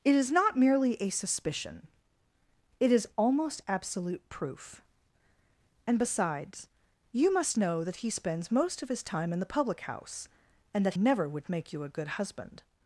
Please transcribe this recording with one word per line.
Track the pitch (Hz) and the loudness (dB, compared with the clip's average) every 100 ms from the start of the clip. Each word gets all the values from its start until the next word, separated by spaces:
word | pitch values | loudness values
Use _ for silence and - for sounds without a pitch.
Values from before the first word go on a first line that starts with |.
It | 277 | 6
is | 277 254 | 4 4
not | 339 415 262 | 4 4 4
merely | 262 269 262 226 | 6 6 2 0
a | 196 | -2
suspicion, | - 190 - - 147 - 82 - _ _ _ _ _ _ _ _ _ | -4 -4 -4 -4 -6 -10 -12 -18 _ _ _ _ _ _ _ _ _
it | 254 | 4
is | 240 - | 4 4
almost | - 226 277 311 - - | 0 2 2 0 -6 -4
absolute | 190 - 196 175 175 _ | -4 -4 -6 -4 -6 _
proof; | - 143 - - - _ _ _ _ _ _ _ _ _ _ | -8 -8 -8 -16 -20 _ _ _ _ _ _ _ _ _ _
and | - 233 | -2 0
besides, | 233 - 175 147 - - - _ _ _ _ | 0 0 -2 -2 -8 -16 -20 _ _ _ _
you | 233 349 | 0 2
must | 370 311 226 | 4 2 2
know | 185 165 | 2 0
that | 165 - | -4 -4
he | 233 | -6
spends | - 175 165 170 | -4 -2 -4 0
most | 240 349 - | 0 0 -2
of | 277 | -6
his | 247 | -6
time | - 170 170 | -4 -2 -2
in | 170 | -2
the | |
public | 190 294 247 175 | -2 0 0 -2
house, | - 120 - - - _ _ _ _ | -6 -10 -10 -14 -16 _ _ _ _
and | 208 | 2
that | 190 | 2
never | 180 233 247 147 | 4 2 2 0
would | 147 - | -4 -4
make | 170 - | -6 -4
you | 151 | -8
a | 143 | -6
good | 156 151 | -6 -6
husband." | - 196 - - - _ _ | -4 -6 -6 -14 -16 _ _